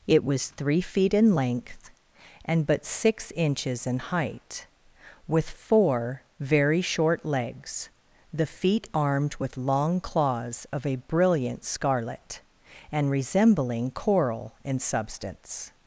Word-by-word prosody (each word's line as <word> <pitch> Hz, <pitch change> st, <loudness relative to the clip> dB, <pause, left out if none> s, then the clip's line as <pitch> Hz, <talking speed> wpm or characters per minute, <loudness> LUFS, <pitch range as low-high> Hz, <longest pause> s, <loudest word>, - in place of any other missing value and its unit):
It 155 Hz, -1 st, +6 dB
was 135 Hz, -1 st, 0 dB
three 145 Hz, +4 st, 0 dB
feet 190 Hz, +1 st, +1 dB
in 210 Hz, -1 st, +6 dB
length, 125 Hz, -5 st, -3 dB, 0.5 s
and 160 Hz, -2 st, +1 dB
but 150 Hz, -1 st, +1 dB
six 225 Hz, -1 st, +2 dB
inches 140 Hz, -6 st, -1 dB
in 125 Hz, 0 st, -2 dB
height, 170 Hz, +2 st, -5 dB, 0.6 s
with 160 Hz, 0 st, 0 dB
four 130 Hz, -, +2 dB, 0.2 s
very 150 Hz, +3 st, +3 dB
short 165 Hz, -2 st, +1 dB
legs, 130 Hz, -6 st, -4 dB, 0.4 s
the 160 Hz, 0 st, 0 dB
feet 190 Hz, +9 st, -1 dB
armed 145 Hz, -1 st, 0 dB
with 135 Hz, 0 st, -6 dB
long 140 Hz, +7 st, +1 dB
claws 125 Hz, -9 st, -2 dB
of 145 Hz, -1 st, -5 dB
a 135 Hz, -2 st, -1 dB
brilliant 155 Hz, -3 st, +1 dB
scarlet, 130 Hz, -5 st, -2 dB, 0.5 s
and 150 Hz, -2 st, +1 dB
resembling 135 Hz, -, +3 dB
coral 125 Hz, -, 0 dB
in 135 Hz, -2 st, -3 dB
substance. -, -, -4 dB
145 Hz, 120 wpm, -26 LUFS, 130-165 Hz, 0.6 s, It